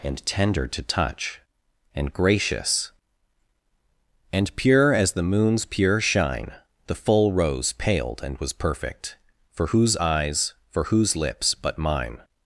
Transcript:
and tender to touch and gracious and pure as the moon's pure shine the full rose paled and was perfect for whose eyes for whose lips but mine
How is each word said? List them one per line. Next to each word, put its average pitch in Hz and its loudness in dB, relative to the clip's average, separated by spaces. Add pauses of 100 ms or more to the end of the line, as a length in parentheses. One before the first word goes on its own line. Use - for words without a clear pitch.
and 67 -6
tender 98 0
to - -8
touch - -4 (520)
and 71 -4
gracious - 0 (1400)
and 98 0
pure 135 4
as 101 2
the 90 -4
moon's 107 2
pure 98 0
shine 67 -2 (340)
the - -4
full 107 4
rose 76 0
paled 62 -2
and 69 -6
was 69 -6
perfect - -6 (340)
for 82 -2
whose 113 2
eyes 76 -2 (160)
for 82 -2
whose 110 2
lips - -2
but - -6
mine 69 -2 (260)